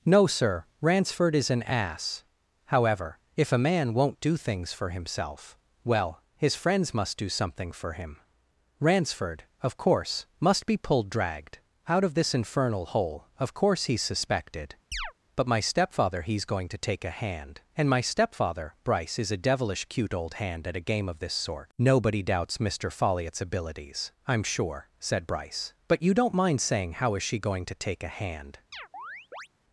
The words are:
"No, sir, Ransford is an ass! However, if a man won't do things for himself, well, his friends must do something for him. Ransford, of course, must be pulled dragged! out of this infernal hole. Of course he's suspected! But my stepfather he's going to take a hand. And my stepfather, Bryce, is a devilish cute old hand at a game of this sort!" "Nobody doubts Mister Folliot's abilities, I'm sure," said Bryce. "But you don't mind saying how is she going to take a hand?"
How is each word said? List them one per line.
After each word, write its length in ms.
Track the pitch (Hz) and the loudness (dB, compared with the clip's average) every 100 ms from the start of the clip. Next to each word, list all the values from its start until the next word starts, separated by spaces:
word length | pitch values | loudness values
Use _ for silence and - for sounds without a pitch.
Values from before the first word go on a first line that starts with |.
"No, 200 | - 196 | 8 6
sir, 400 | 185 - 117 87 - _ | 6 4 2 0 -6 _
Ransford 540 | 151 190 185 - 175 | 2 4 2 2 2
is 160 | 151 123 | 4 2
an 100 | 123 | 0
ass! 600 | 110 127 95 78 - - _ _ _ _ | 0 -2 -2 -4 -8 -8 _ _ _ _
However, 540 | - 135 117 104 82 - _ | 2 4 4 2 -2 -10 _
if 160 | - 147 | -2 2
a 80 | 123 | 4
man 340 | 139 180 131 | 4 4 2
won't 260 | 113 139 - | 4 2 2
do 160 | 147 | 0
things 380 | 165 - 98 87 | 0 0 -2 -4
for 160 | - 92 | -4 -4
himself, 720 | 90 85 - 78 73 - - _ _ | -4 -6 -4 -6 -8 -18 -20 _ _
well, 400 | 117 110 87 82 _ | 0 2 2 -4 _
his 200 | _ 147 | _ 0
friends 360 | - 165 196 170 | 2 2 2 2
must 280 | 113 95 - | 0 -2 -2
do 100 | 98 | -4
something 420 | - 95 - 87 | -2 -2 -2 -8
for 220 | - 87 | -6 -8
him. 240 | 80 82 71 _ _ _ _ _ _ | -6 -10 -12 _ _ _ _ _ _
Ransford, 640 | 147 190 151 - 90 80 - _ | 4 4 2 -2 -6 -6 -16 _
of 160 | 131 - | -4 0
course, 480 | 190 120 - - - _ | 4 4 2 -8 -8 _
must 260 | 165 196 | 2 2
be 120 | - 214 | 2 -2
pulled 320 | - 139 98 | 2 2 2
dragged! 500 | 113 90 76 - - _ _ - | -2 -2 -4 -12 -20 _ _ 0
out 160 | 175 | 2
of 100 | 190 | 4
this 200 | 147 160 | 2 2
infernal 520 | 131 107 - 127 101 85 | 0 0 0 2 0 0
hole. 380 | 113 87 76 - - | 0 0 -4 -14 -6
Of 160 | 131 | -6
course 320 | - 202 185 | 2 2 2
he's 160 | - 113 | 0 0
suspected! 720 | - 95 - 98 - 82 73 - _ - 679 - _ | 0 -4 0 -2 -2 -12 -12 -14 _ -10 -10 -12 _
But 140 | - 127 | -2 2
my 100 | 113 | 2
stepfather 640 | - - - - 101 90 | 2 0 0 2 0 0
he's 220 | 82 104 | -2 -4
going 240 | - 98 90 | -2 -4 -4
to 100 | - | -6
take 240 | - 95 | -4 -4
a 80 | 92 | -6
hand. 500 | - 107 82 71 - _ | -6 -6 -6 -10 -18 _
And 140 | - 147 | 0 2
my 120 | 127 | 2
stepfather, 720 | - - 226 - 95 82 78 _ | 0 0 0 0 -2 -2 -8 _
Bryce, 340 | - 98 - - | 0 0 0 -4
is 140 | 104 | -4
a 40 | 101 | 0
devilish 500 | 131 131 113 92 - | 0 2 0 -2 -4
cute 280 | - 104 | -2 -2
old 200 | 92 82 | -2 -4
hand 320 | - 98 82 87 | -6 -6 -6 -6
at 100 | 90 | -6
a 140 | 85 | -2
game 180 | 107 95 | -2 -2
of 100 | 82 | -6
this 160 | 87 | -6
sort!" 380 | - - 73 - - | -6 -6 -8 -10 2
"Nobody 460 | 120 131 110 104 | 6 6 4 0
doubts 380 | 92 92 82 - | 0 0 0 -2
Mister 280 | 107 - 90 | -4 -2 -6
Folliot's 520 | - 107 90 82 - | 0 0 0 -2 -8
abilities, 720 | 92 95 82 78 71 - - _ - | -4 -4 -6 -10 -12 -10 -10 _ -2
I'm 160 | 117 | 0
sure," 440 | 98 - 92 69 - _ | 0 -2 -2 -4 -14 _
said 260 | - 104 85 | -4 -4 -2
Bryce. 460 | 82 73 - - _ _ | -6 -6 -10 -10 _ _
"But 140 | 165 | 2
you 120 | 175 | 4
don't 200 | 202 247 | 4 2
mind 260 | 185 185 135 | 2 2 2
saying 320 | - 117 90 | 0 0 -2
how 220 | 85 127 | -2 0
is 80 | 98 | 0
she 180 | - 113 | -2 -2
going 260 | 104 92 87 | -2 -2 -6
to 80 | |
take 300 | 95 - 87 | -6 -6 -6
a 120 | - - | -8 -6
hand?" 440 | 98 80 71 - _ - 508 807 1077 1077 1017 - - _ _ | -8 -8 -12 -18 _ -18 -16 -14 -12 -14 -16 -18 -18 _ _